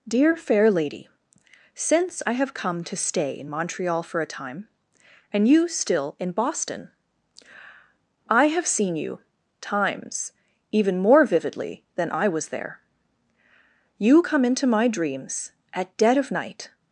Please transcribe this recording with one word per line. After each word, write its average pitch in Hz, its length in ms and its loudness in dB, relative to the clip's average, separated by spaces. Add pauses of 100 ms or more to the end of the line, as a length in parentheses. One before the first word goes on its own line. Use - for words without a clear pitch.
Dear 277 280 2
Fair 220 360 4
Lady: 160 380 -2 (640)
Since 349 500 0
I 220 60 0
have 262 240 -2
come 175 300 -4
to - 100 -8
stay 151 440 -4
in 147 120 -12
Montreal 170 520 -4
for 170 200 -4
a 151 40 -2
time, 143 400 -12 (680)
and 208 140 2
you 320 220 6
still 160 500 -2
in 180 140 -4
Boston, 220 560 -4 (1400)
I 240 160 4
have 311 200 -2
seen 180 300 -2
you, 139 240 -8 (400)
times, - 720 -6 (400)
even 190 280 2
more 247 260 6
vividly - 580 -2 (120)
than 175 160 -2
I 180 180 0
was 160 180 -4
there. - 320 -10 (1160)
You 269 240 6
come 302 240 2
into 254 240 2
my 226 180 4
dreams 160 640 -4 (240)
at 185 240 -8
dead 226 180 6
of 269 140 0
night. - 400 -8 (220)